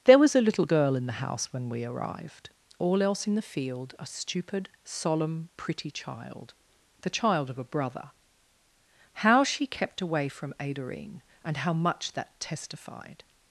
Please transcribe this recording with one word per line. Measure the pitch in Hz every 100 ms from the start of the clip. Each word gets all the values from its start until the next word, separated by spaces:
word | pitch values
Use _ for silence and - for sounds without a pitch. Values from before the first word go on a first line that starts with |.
There | - 269
was | 294
a | 262
little | 220 -
girl | 156 160 143
in | 131
the | 123
house | 113 131 113 -
when | 127 123
we | 117
arrived | 120 123 - - 156 - - _ _ -
all | 180 190
else | 196 202 214
in |
the | 208
field | - 151 131 127 127 -
a | 160
stupid, | - - 180 - 196 190 _
solemn, | - - 175 160 156 160 160
pretty | - - 156 151
child, | - - 117 127 - 117 _ _ _ _ _
the | 180
child | - 226 170 131
of | 127
a |
brother. | 123 151 131 - - _ _ _ _ _ _ _ _ _ _
How | - 214 247
she | 277 - 285
kept | - - -
away | 180 156 139
from | - 139 -
Adorine, | 143 139 127 - - 147 _ _
and | 165 139
how | 160
much | 165 170 - -
that | - - _
testified! | - - - - - - - 160 - _ _